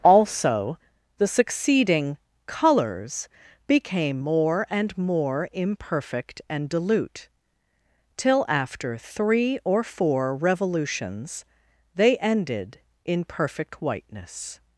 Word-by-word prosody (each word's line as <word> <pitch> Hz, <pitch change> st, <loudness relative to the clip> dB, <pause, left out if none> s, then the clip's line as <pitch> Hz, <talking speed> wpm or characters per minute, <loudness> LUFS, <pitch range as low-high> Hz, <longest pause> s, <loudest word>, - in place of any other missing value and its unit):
Also 200 Hz, +5 st, +6 dB, 0.4 s
the 205 Hz, -, +3 dB
succeeding 195 Hz, -, +3 dB, 0.3 s
Colours 320 Hz, -1 st, +1 dB, 0.4 s
became 180 Hz, -, +1 dB
more 160 Hz, +4 st, +1 dB
and 205 Hz, -1 st, -1 dB
more 165 Hz, -4 st, -1 dB
imperfect 170 Hz, -10 st, -4 dB
and 145 Hz, -1 st, -4 dB
dilute, 170 Hz, +8 st, -1 dB, 0.9 s
till 265 Hz, +1 st, +3 dB
after 130 Hz, -4 st, -2 dB
three 230 Hz, -, 0 dB
or 195 Hz, +5 st, +2 dB
four 135 Hz, -, 0 dB
revolutions 165 Hz, -, -2 dB, 0.5 s
they 230 Hz, +7 st, +5 dB
ended 180 Hz, -, -2 dB, 0.3 s
in 175 Hz, 0 st, -1 dB
perfect 160 Hz, 0 st, -5 dB
whiteness. 105 Hz, -, -7 dB
175 Hz, 90 wpm, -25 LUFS, 145-210 Hz, 0.9 s, Also